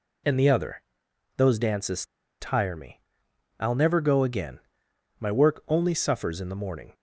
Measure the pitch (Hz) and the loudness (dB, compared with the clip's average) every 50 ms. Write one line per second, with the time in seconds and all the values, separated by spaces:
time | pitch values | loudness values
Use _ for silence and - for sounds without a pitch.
0 | _ _ _ _ _ 151 131 131 135 143 131 104 78 53 - - _ _ _ _ | _ _ _ _ _ -2 2 4 4 4 4 4 0 -4 -10 -14 _ _ _ _
1 | _ _ _ _ _ _ _ - 131 135 120 107 117 110 104 101 - - 92 - | _ _ _ _ _ _ _ 2 4 4 4 2 0 -2 -2 -2 -4 -4 -6 -6
2 | - _ _ _ _ _ _ _ - - - 120 104 95 87 80 69 64 - _ | -8 _ _ _ _ _ _ _ -8 -2 -2 0 0 -2 -4 -8 -12 -16 -20 _
3 | _ _ _ _ _ _ _ _ _ _ _ _ - 117 123 131 151 160 170 170 | _ _ _ _ _ _ _ _ _ _ _ _ -4 -2 0 2 2 2 2 2
4 | 147 147 139 135 135 127 120 104 82 69 64 - _ _ _ _ _ _ _ _ | 2 2 2 4 2 0 -2 -4 -6 -6 -10 -18 _ _ _ _ _ _ _ _
5 | _ _ _ _ 110 104 104 123 147 156 147 - _ - 151 165 170 180 170 - | _ _ _ _ -4 -2 2 4 4 4 4 0 _ -2 0 0 0 0 -2 -2
6 | - - 127 - - 87 82 90 92 90 95 101 104 95 85 76 57 55 _ _ | -2 -2 -2 -2 -2 -6 -6 -6 -8 -8 -8 -8 -6 -8 -8 -10 -12 -18 _ _